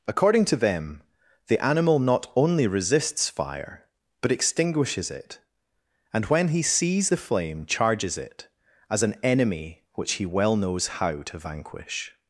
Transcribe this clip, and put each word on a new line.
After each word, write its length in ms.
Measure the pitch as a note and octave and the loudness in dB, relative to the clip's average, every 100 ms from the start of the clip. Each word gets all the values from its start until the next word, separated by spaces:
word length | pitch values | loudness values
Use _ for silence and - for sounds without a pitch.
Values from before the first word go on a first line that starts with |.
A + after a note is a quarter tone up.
| - | -6
According 380 | - G3 A3+ | 2 4 4
to 100 | G#3 | 2
them, 480 | C3+ A2 F2 D#2 D2 _ _ _ _ - | 2 2 0 -6 -12 _ _ _ _ 0
the 160 | - | 2
animal 360 | C3 D#3 E3 D3+ | 4 2 4 4
not 320 | B2+ B2 - | 4 2 2
only 300 | B2 D#3 E3+ | 2 4 4
resists 640 | A2+ G2 F#2+ D3 - - - | 2 2 2 2 2 -4 -4
fire, 560 | - C#2 C#2 - - _ _ _ _ | -4 -4 -6 -10 -14 _ _ _ _
but 100 | B2 | -2
extinguishes 800 | B2 - - E3+ D#3 C3 - F2 | 0 0 0 0 0 0 -2 -6
it, 280 | C2+ - - _ _ _ _ _ _ _ | -10 -14 -20 _ _ _ _ _ _ _
and 140 | A2+ | -4
when 240 | A2 D#3 F3+ | 2 2 2
he 140 | E3 | 0
sees 480 | D3+ - F3 F#3+ F#3+ | 0 0 2 0 0
the 80 | F3 | -2
flame 500 | - G#2 E2 D#2 E2 | 0 -2 0 -6 -6
charges 500 | - A2+ G#2+ F#2 - | 0 2 2 -2 -6
it 300 | B1 - - _ _ _ _ | -10 -16 -20 _ _ _ _
as 140 | G#2 | 0
an 140 | A2 - | 0 0
enemy 600 | C3 B2+ A#2 E2 D#2+ E2 _ | 0 2 2 -2 -10 -16 _
which 180 | - - | -8 -6
he 120 | - F#2+ | -4 -2
well 280 | F#2 G#2+ | 0 2
knows 320 | G#2+ F#2+ F2+ - | 2 0 -2 -6
how 360 | - F2+ D2+ | -4 -4 -4
to 180 | D2 E2+ | -10 -12
vanquish. 800 | E2 D2+ - - - - - _ | -10 -12 -12 -16 -12 -12 -12 _